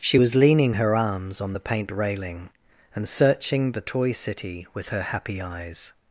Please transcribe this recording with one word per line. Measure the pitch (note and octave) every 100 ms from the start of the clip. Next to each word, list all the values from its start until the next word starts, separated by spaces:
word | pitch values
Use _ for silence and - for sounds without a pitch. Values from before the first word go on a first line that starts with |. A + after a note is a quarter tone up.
She | - C3+
was | A#2+
leaning | B2+ C#3+ D#3 C3
her | G#2+ A2
arms | A2 A2 F#2+ F#2+ F#2
on | G2
the | G2
paint | - A2 G2+
railing | G2+ G#2 G2+ F#2 E2+ F2+ _ _ _ _
and | - G#2
searching | - C3+ - - C3+ C3
the | A2+
toy | - C3 B2+
city | A2+ - G2+ F#2+ F2+ F2
with | G2+ -
her | G#2
happy | F2+ G2+ - F#2+
eyes. | F2+ E2+ E2+ E2+ - _ _